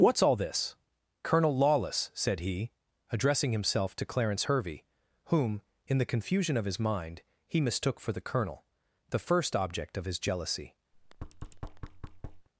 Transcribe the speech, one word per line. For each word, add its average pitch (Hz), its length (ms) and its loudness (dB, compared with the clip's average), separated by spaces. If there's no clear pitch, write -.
"What's 226 220 6
all 143 120 6
this? - 400 -4
Colonel 160 340 4
Lawless!" 131 600 2
said 98 240 0
he, 92 320 -2
addressing 131 400 2
himself 104 460 0
to - 80 -4
Clarence 107 400 -2
Hervey, 95 420 -2
whom, 117 340 0
in 135 100 2
the 123 80 2
confusion 151 500 0
of 110 80 0
his 98 160 -2
mind, 92 420 -2
he 165 140 0
mistook 131 400 0
for 107 140 -4
the - 80 -6
colonel, 95 420 -4
the 110 100 -2
first - 340 2
object 87 440 -2
of 85 80 -6
his 92 120 -4
jealousy. 85 600 -4